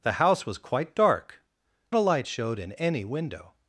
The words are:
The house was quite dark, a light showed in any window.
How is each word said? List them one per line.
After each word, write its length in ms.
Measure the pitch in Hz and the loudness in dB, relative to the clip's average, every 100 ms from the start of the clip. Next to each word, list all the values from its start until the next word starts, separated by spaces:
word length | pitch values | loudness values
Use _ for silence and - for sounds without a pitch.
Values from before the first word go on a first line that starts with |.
The 100 | 113 | -2
house 340 | 104 170 190 - | 2 2 2 -2
was 100 | - | -10
quite 380 | - 131 156 | -4 -4 -4
dark, 460 | - 208 92 - - _ _ _ _ _ | 2 4 4 -4 -20 _ _ _ _ _
a 60 | 233 | 0
light 260 | 196 156 120 | 2 0 -2
showed 320 | - 113 110 | -4 -4 -4
in 140 | 90 | -8
any 300 | - 170 151 | -4 -2 -2
window. 500 | 101 147 160 85 78 _ | -4 -6 -6 -10 -16 _